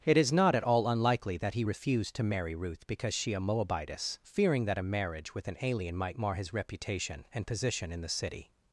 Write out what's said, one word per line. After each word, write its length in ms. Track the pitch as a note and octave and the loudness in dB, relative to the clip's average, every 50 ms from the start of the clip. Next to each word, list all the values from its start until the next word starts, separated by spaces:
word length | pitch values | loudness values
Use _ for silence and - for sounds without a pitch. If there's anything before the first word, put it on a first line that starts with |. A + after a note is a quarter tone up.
| _ | _
It 140 | D#3+ D#3 | 6 6
is 160 | D#3 D3+ A#2+ D3 | 6 6 6 4
not 220 | F3+ F#3+ F#3 C3 | 6 6 6 6
at 80 | A#2 - | 4 4
all 240 | A#2+ A#2+ A#2+ G#2 | 4 4 4 4
unlikely 500 | A#2 A#2+ A2+ A2+ A#2+ B2 - - G2+ F2+ | 2 2 4 4 4 4 2 0 -4 -2
that 160 | F2 - G2+ F#2+ | 0 -2 -2 0
he 100 | A#2+ | 0
refused 540 | A2+ G#2 - - - C#3+ B2+ A#2 G2+ - _ | 0 0 0 -2 0 0 2 2 0 -2 _
to 80 | - | 0
marry 320 | A#2 G#2 G2+ F#2+ F2 E2 D#2+ | 0 0 0 0 -2 -4 -4
Ruth 320 | E2 F#2 F2+ D#2+ - - | -4 -4 -6 -6 -8 -8
because 260 | - A2 - - A2 | -8 -6 -4 -4 -4
she 200 | - - - A#2 | -2 -2 -2 -2
a 80 | G#2 F#2+ | -2 0
Moabitess, 800 | F#2+ G2 G#2+ A#2 G#2 F2+ F#2+ D#2+ D#2 D2+ D2 - - - - - | 0 0 2 0 0 0 -2 -4 -4 -6 -8 -6 -6 -8 -8 -10
fearing 420 | _ - - - G3+ F#3 D3 B2 A2+ | _ -4 0 2 4 4 4 2 2
that 140 | G2+ F#2+ G2 | 0 0 0
a 40 | |
marriage 520 | F#2 F#2+ G#2 G2+ G2 F2 E2 D#2 D#2 - - | 0 0 0 0 0 -2 -4 -6 -10 -8 -10
with 140 | G#2+ - - | -6 -6 -6
an 80 | F2+ - | -6 -4
alien 360 | C3 B2+ B2 G#2+ F#2 E2+ E2+ | -2 -2 -2 -2 -2 -4 -4
might 200 | F2+ F#2 F2+ F2 | -4 -4 -4 -4
mar 180 | - A2 G2+ F#2+ | -2 -2 -2 -2
his 180 | F#2+ G2+ E2 | -2 -6 -4
reputation 720 | - G#2+ - - G#2 - - - G#2 F2+ - - E2 - - _ - | -4 -6 -6 -6 -10 -10 -6 -4 -4 -4 -4 -6 -8 -12 -14 _ -8
and 120 | A2+ G#2 | -6 -4
position 440 | - A#2+ G2+ C3 B2 - - - E2 | -4 -4 -2 -2 -2 -2 -4 -6 -6
in 100 | E2+ E2+ | -6 -8
the 80 | E2 E2 | -6 -4
city. 440 | - - - - - - - _ _ _ _ _ | -4 -4 -4 -6 -6 -10 -14 _ _ _ _ _